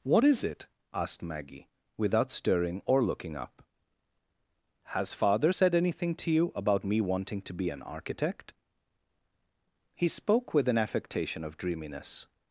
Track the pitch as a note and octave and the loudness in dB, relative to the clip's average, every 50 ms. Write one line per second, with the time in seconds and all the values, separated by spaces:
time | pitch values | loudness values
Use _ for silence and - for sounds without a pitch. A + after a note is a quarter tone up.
0 | _ C3 D3+ G#3+ B3 D4 C#4 - - E2+ D2+ _ - _ _ _ _ _ - G2 | _ 4 4 6 6 6 4 4 2 -2 -4 _ -14 _ _ _ _ _ -4 -4
1 | E2+ - - - - E2 D#2 D2+ C#2+ C#2 C#2+ C2+ - _ _ _ _ _ _ - | -4 -4 -4 -8 -6 -6 -6 -6 -8 -10 -14 -18 -18 _ _ _ _ _ _ -2
2 | G#2+ G2+ G#2 A2 C3 - - - - A2+ F#2+ F2 F2 E2+ F2 G2+ - - C3 C3+ | 0 2 4 2 2 0 -4 -2 2 2 2 4 2 0 -2 -4 0 2 2 2
3 | B2 F#2 - - - E2+ D#2 C#2 B1 - _ - - _ _ _ _ _ _ _ | 2 2 0 -2 -6 -8 -6 -8 -8 -10 _ -20 -20 _ _ _ _ _ _ _
4 | _ _ _ _ _ _ _ _ _ _ _ _ _ _ _ _ _ - - - | _ _ _ _ _ _ _ _ _ _ _ _ _ _ _ _ _ -6 -4 -4
5 | G2+ - - - - G2+ G2+ A2 C3+ E3+ F#3 - F#3+ F3+ E3 E3+ F3 F3+ E3 - | -4 -4 -2 0 2 2 4 4 2 0 2 2 2 2 4 2 0 0 -2 -2
6 | F3 F3 E3 - - E3+ D#3+ D#3 E3+ E3+ - - G2 G#2+ G2+ G2 - G2 G#2+ A2 | -4 -4 -4 -4 -2 0 0 0 0 -2 -4 -2 0 0 0 2 0 0 0 0
7 | G#2 F#2 F#2 F#2 F#2+ - G#2+ G2 - - F#2+ F2 F#2 F2 D2 C#2 B1+ - D#2 D#2+ | 0 0 -2 -2 -4 -4 -6 -8 -8 -8 -6 -4 -2 -4 -4 -6 -10 -10 -10 -10
8 | - - - - D3 E3 G3 - - - _ _ _ _ _ _ _ _ _ _ | -8 -8 -4 -4 -4 -4 -4 -8 -16 -20 _ _ _ _ _ _ _ _ _ _
9 | _ _ _ _ _ _ _ _ _ _ _ _ _ _ _ _ _ _ _ - | _ _ _ _ _ _ _ _ _ _ _ _ _ _ _ _ _ _ _ -2
10 | F3 E3 - - _ - G#3 B3 A#3+ - - D3+ B2 B2 A#2 A2+ A2 - - A2+ | 0 0 0 0 _ 2 2 2 2 2 2 2 4 4 2 2 2 0 -2 -4
11 | - - - F#2+ E2 - - E2+ D#2+ D#2 D#2+ - - F2+ E2+ D#2+ D#2+ D2 C#2+ C#2 | -4 -2 -4 -2 -2 -2 -4 -6 -6 -8 -8 -4 -4 -4 -2 -4 -6 -8 -10 -8
12 | - - - - - _ _ _ _ _ | -6 -6 -6 -6 -8 _ _ _ _ _